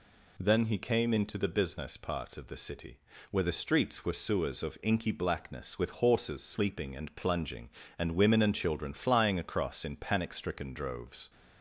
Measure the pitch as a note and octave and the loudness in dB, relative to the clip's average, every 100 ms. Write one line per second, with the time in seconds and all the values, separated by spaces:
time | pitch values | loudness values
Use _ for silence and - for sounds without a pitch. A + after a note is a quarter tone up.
0 | _ - - - F#2+ A2 A2+ G#2 - A2+ | _ -20 -20 -2 4 4 4 -2 2 2
1 | A#2 A2 G2+ G2 G2 G#2 F2+ - C2+ - | 4 2 2 0 0 2 0 -2 -6 -8
2 | - C#2+ B1 - C2+ D2+ - - - - | -6 -6 -6 -10 -8 -6 -6 -6 -12 -16
3 | _ - - G2 F2 - - D#3 F#2+ - | _ -20 -2 0 2 0 2 2 2 -2
4 | F2 - - G2+ D#2 C2 D#2+ - G#2+ A2 | -4 -2 0 0 0 -2 -6 -4 0 2
5 | A2+ D#2 F2+ D#2+ - B1+ - - F2+ - | 2 0 0 0 -4 -10 -8 -2 -4 2
6 | A#2+ A#2 - C#2 - - G#2 - C#2 C2+ | 4 4 2 -2 -2 0 0 0 -8 -6
7 | D#2 - F#2 F2 D2+ A#1 A#1 - - - | -10 -4 0 0 -2 -8 -12 -18 -20 -4
8 | E2+ E2 G#2 A2+ G#2+ G2 F2 D2+ D2 C#2+ | -2 4 6 6 4 2 0 0 -4 -4
9 | - A#2+ A2 F#2 D#2+ F2+ C2+ - D2+ C#2+ | 2 4 4 0 -2 -2 -2 -2 -4 -6
10 | - G2+ E2+ - F2+ - C#2 B1+ C#2 B1 | -2 -2 -2 -6 -6 -6 -8 -6 -6 -6
11 | A#1+ - - - - - | -8 -10 -12 -16 -20 -20